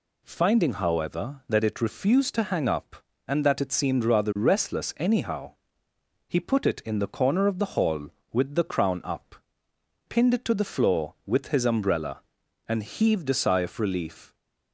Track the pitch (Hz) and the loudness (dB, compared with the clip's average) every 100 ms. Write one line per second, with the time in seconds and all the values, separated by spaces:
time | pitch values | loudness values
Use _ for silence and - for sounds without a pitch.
0 | _ _ - - 180 233 160 92 90 82 | _ _ -20 0 2 4 2 0 0 0
1 | 78 80 113 143 - 107 107 - 113 - | -2 -4 -8 -10 -2 2 2 0 -4 -2
2 | 196 262 262 - 202 175 127 80 _ - | 2 2 2 -4 -2 -2 0 -2 _ -20
3 | _ _ - 147 143 139 139 - 139 131 | _ _ -4 0 2 0 -2 -2 0 2
4 | 113 110 104 101 120 202 - 80 - - | 4 2 2 0 2 2 0 -4 -6 -4
5 | 175 220 104 151 135 _ _ _ _ _ | 0 0 0 -8 -10 _ _ _ _ _
6 | _ _ _ 175 - 269 131 - - 107 | _ _ _ -4 0 0 0 -2 -4 -2
7 | 98 - 131 170 202 180 196 - 87 78 | -2 0 0 2 0 0 -4 0 0 0
8 | 76 _ _ 113 135 147 170 - 98 92 | -8 _ _ -2 0 -2 -2 0 0 0
9 | - 82 _ - _ _ _ _ _ _ | -4 -8 _ -20 _ _ _ _ _ _
10 | _ - 247 233 - 202 202 - 107 87 | _ 2 2 2 0 -2 -2 0 2 2
11 | 76 _ - 123 - 135 120 113 98 82 | -2 _ -2 -2 0 0 0 0 0 0
12 | 73 69 _ _ _ _ - 113 104 - | -2 -10 _ _ _ _ -6 -4 -4 -2
13 | 220 214 139 131 - 92 87 - 104 92 | 0 0 -2 -2 0 0 -2 -4 -2 -2
14 | 80 - - _ _ _ _ | -6 -12 -20 _ _ _ _